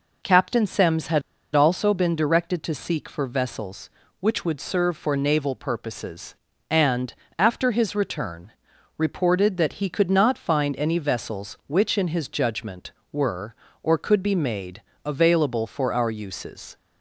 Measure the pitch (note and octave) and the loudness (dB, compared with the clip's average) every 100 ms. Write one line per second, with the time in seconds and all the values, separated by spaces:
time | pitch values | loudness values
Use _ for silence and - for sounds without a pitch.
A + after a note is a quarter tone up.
0 | _ _ - F#3 - A#3+ G#3 - F3 D#3+ | _ _ 4 4 6 0 2 4 4 2
1 | - D#3+ - _ _ D3 D3+ F#3 G#3 F#3 | 0 -2 -2 _ _ 4 4 4 0 2
2 | F3 D#3+ D3 E3 - E3+ - D3 - D#3+ | 0 0 2 0 0 -6 -4 -6 -2 -4
3 | - - C3 C3 B2+ - G2 F#2+ - _ | -4 -6 -4 -2 -2 -4 -10 -10 -20 _
4 | _ _ G3+ - E3+ D3 - F3+ F3 D#3+ | _ _ -4 -2 -4 -4 -4 0 0 -2
5 | D3+ C#3 C#3+ D3+ C#3 B2 - A#2 A#2 - | -2 0 2 0 0 -4 -4 -4 -6 -8
6 | G2+ E2+ - - _ _ _ D#3+ C#3+ B2 | -10 -10 -16 -20 _ _ _ 2 2 0
7 | B2+ - _ - G3+ - B3+ G#3+ A3 G#3 | -4 -10 _ 0 0 2 -2 0 0 -2
8 | G3 - G#2 E2+ F#2 _ _ _ _ - | -4 -4 -6 -6 -16 _ _ _ _ -4
9 | D#3 - F3+ F3+ G#3 F3 D#3 - G3 - | -4 0 2 4 2 2 -2 0 -4 0
10 | F3+ F#3+ A3+ C4 - D3+ C#3+ C3 D3+ E3+ | 2 4 4 0 0 0 0 0 0 0
11 | D3 A#2+ - G2+ G2+ - _ D#3 A3 - | 0 -2 -2 -8 -8 -16 _ 0 2 0
12 | F3+ E3 C#3 - B2 A2 G#2+ F#2 - _ | 0 -2 -4 -2 -2 -2 -10 -12 -16 _
13 | _ C#3+ C3 F2+ G#2+ _ _ _ - D#3+ | _ -2 -2 -2 -8 _ _ _ 0 0
14 | - G#3 F#3+ F#3+ C#3 G#2 F#2 F#2 _ _ | 2 0 2 0 0 -4 -8 -12 _ _
15 | D3 C#3 E3+ E3+ C#3+ A#2 A2+ - C3 A2 | -8 2 4 4 2 0 -4 -2 -2 0
16 | A#2 G#2+ G2+ - - - - - _ _ | -2 -2 -8 -10 -14 -14 -20 -20 _ _